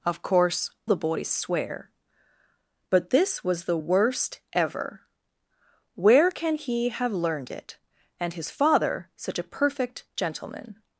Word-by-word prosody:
Of 175 -1 -1
course 180 -2 +2
the 210 -3 +3
boys 160 -1 -3
swear; - - -3 1.0
but 180 -1 +3
this 375 +9 +3
was 180 -2 -1
the 170 -1 0
worst 190 +10 +1
ever. - - -2 0.9
Where 250 - +7
can 325 -3 -2
he 245 -5 -2
have 245 0 -2
learned 165 -8 -2
it, - - -11 0.4
and 175 -1 -3
his 165 -2 -6
father 305 +2 +2
such - - -6
a - - -3
perfect 280 -4 -2
gentleman? 195 +5 -6
195 Hz, 130 wpm, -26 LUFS, 175-255 Hz, 1.0 s, Where